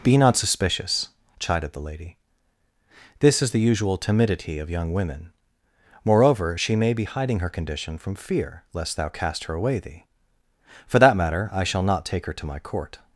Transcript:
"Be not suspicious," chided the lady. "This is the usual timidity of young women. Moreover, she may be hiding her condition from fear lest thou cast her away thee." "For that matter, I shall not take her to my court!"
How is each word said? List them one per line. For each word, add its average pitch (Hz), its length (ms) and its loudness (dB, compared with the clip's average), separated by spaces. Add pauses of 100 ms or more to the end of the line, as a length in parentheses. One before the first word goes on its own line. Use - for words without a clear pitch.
"Be 127 140 6
not 131 180 6
suspicious," - 720 -2 (280)
chided 80 360 -4
the 69 60 -12
lady. 78 380 -14 (1000)
"This 143 240 4
is 123 80 -2
the 120 80 0
usual 107 400 2
timidity 104 580 0
of 76 100 -8
young 82 260 -4
women. 82 380 -6 (720)
Moreover, 107 540 4
she 110 220 -2
may 113 160 2
be 110 100 -2
hiding 123 380 -4
her 87 100 -2
condition 78 480 -6
from 95 180 -8
fear 87 480 -6 (120)
lest 82 220 -6
thou 78 120 -4
cast - 360 -6
her 82 100 -6
away 113 240 -2
thee." 87 260 -14 (840)
"For 127 120 4
that 123 180 8
matter, 87 340 0
I 95 120 -2
shall 92 180 -2
not 95 240 0
take 92 220 -4
her 90 80 -6
to - 100 -10
my 71 140 -8
court!" - 400 -10 (160)